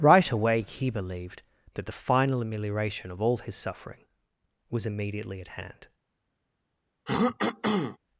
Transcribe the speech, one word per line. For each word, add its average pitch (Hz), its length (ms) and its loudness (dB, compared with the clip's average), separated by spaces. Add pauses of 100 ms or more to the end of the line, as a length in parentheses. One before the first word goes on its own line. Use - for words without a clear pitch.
Right 175 300 8
away 113 320 2
he - 260 -4
believed 92 540 -6 (320)
that 98 100 -6
the - 60 -8
final 131 520 2
amelioration 107 720 -4
of 90 100 -8
all 117 180 2
his - 180 -8
suffering - 480 -10 (680)
was 110 160 -2
immediately 104 540 -6
at - 180 -14
hand. - 300 -14 (2250)